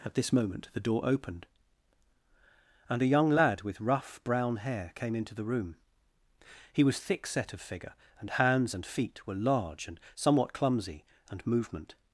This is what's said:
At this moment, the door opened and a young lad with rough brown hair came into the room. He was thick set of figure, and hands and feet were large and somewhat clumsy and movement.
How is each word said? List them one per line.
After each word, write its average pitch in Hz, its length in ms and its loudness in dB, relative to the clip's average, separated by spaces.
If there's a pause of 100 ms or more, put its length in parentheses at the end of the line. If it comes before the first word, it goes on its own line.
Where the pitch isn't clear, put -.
At - 120 -8
this - 180 2
moment, 101 400 0
the - 60 -4
door 113 260 0
opened 123 400 -2 (1500)
and 120 100 0
a 131 40 4
young 147 240 6
lad 147 320 4
with 101 180 -6
rough 131 460 -2
brown 120 320 0
hair 104 380 -6
came 117 200 -4
into 110 180 -4
the 107 120 -8
room. 104 320 -4 (960)
He 151 100 4
was 135 160 4
thick - 260 -4
set - 280 -4
of 98 80 -12
figure, - 320 -12 (260)
and 101 120 -10
hands 127 440 2
and 92 100 -6
feet - 440 -6
were 98 80 -6
large 104 520 -2
and 85 120 -12 (160)
somewhat 143 380 4
clumsy 110 520 -2 (240)
and 92 160 -10
movement. 110 480 -2 (200)